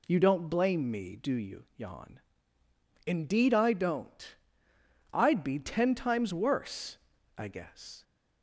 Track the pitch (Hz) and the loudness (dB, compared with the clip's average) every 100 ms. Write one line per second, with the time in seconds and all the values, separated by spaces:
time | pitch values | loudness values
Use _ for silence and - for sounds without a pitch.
0 | - 175 190 185 165 170 190 175 127 107 | 2 4 6 4 0 0 2 2 -2 -4
1 | 92 92 143 127 98 95 - - 104 73 | -6 -8 -4 -4 -4 -10 -18 -12 -12 -12
2 | - - _ _ _ _ _ _ _ _ | -16 -20 _ _ _ _ _ _ _ _
3 | - 175 151 214 254 220 233 190 180 143 | -4 -4 0 4 4 6 4 2 0 -2
4 | - - - - _ _ _ _ _ _ | -6 -18 -20 -20 _ _ _ _ _ _
5 | _ - 254 247 139 143 - - 247 247 | _ 2 4 2 -2 -4 -4 0 2 2
6 | 247 240 226 170 233 277 - - - - | 0 0 0 0 0 0 -4 -12 -12 -16
7 | _ _ _ - 107 92 82 - - - | _ _ _ -12 -10 -10 -14 -18 -20 -20
8 | _ _ _ _ | _ _ _ _